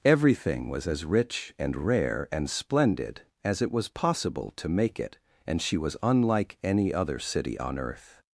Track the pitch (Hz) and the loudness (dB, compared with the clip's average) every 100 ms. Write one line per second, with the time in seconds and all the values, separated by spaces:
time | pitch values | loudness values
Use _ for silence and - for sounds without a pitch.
0 | 135 151 147 113 - 65 60 67 85 73 | 6 6 6 4 0 -2 -4 -4 -2 -4
1 | 78 107 120 - - - 71 67 85 123 | 2 0 0 -6 -12 -6 -4 -2 0 0
2 | 65 57 - 78 71 - - 139 131 76 | 0 -2 -4 -4 -2 -4 -2 2 2 2
3 | 57 - - _ 101 95 120 117 104 - | -4 -10 -20 _ -4 -2 0 -2 -4 -2
4 | 165 165 90 - 50 - 78 90 113 - | -2 0 -4 -4 -8 -6 0 2 2 0
5 | 55 - _ _ - 82 - 90 78 - | -10 -10 _ _ -4 -4 -2 -2 -2 -2
6 | 117 127 117 107 98 - 95 101 95 85 | 2 4 4 2 0 -4 0 2 2 0
7 | 82 64 - 82 67 52 64 67 62 - | -2 -4 -4 -4 -4 -4 -4 -4 -6 -8
8 | - - _ | -16 -20 _